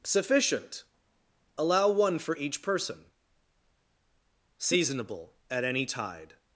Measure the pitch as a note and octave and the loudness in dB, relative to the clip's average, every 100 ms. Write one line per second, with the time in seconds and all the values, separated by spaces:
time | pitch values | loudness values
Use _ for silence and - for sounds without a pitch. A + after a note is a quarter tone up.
0 | - G3+ F#3+ C#4 - A#2+ - - - _ | 0 -2 4 2 4 -2 -4 -16 -16 _
1 | _ _ _ _ _ - D#3+ F#3 G3+ G3+ | _ _ _ _ _ -4 2 4 4 4
2 | G3+ E3 - C#3+ C#3+ - - F#3 - E2 | 2 2 -4 -4 -4 -4 -2 -2 -4 -10
3 | - _ _ _ _ _ _ _ _ _ | -16 _ _ _ _ _ _ _ _ _
4 | _ _ _ _ _ _ - F3 D#3 B2+ | _ _ _ _ _ _ 0 2 2 -4
5 | G#2+ F#2 E2 _ _ B2+ B2+ B2+ C3 C3 | -6 -10 -14 _ _ -4 -2 -2 -4 -6
6 | G#2 E2 D#2+ - _ | -8 -10 -18 -20 _